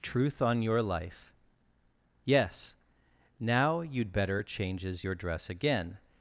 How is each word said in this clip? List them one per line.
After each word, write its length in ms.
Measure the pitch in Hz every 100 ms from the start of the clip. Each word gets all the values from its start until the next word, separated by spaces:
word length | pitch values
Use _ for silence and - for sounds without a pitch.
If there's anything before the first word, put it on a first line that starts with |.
'Truth 400 | - 123 143 -
on 200 | 120 117
your 200 | 110 113
life?' 520 | 107 87 87 - - _ _ _ _ _ _ _ _ _
'Yes. 500 | - 139 101 - - - _ _ _ _ _ _
Now 420 | 113 120 147 165
you'd 300 | 165 127 107
better 320 | 101 95 98
changes 640 | 107 - 92 92 92 90
your 120 | 95
dress 340 | 90 90 80 -
again.' 500 | 90 147 123 85 95 _ _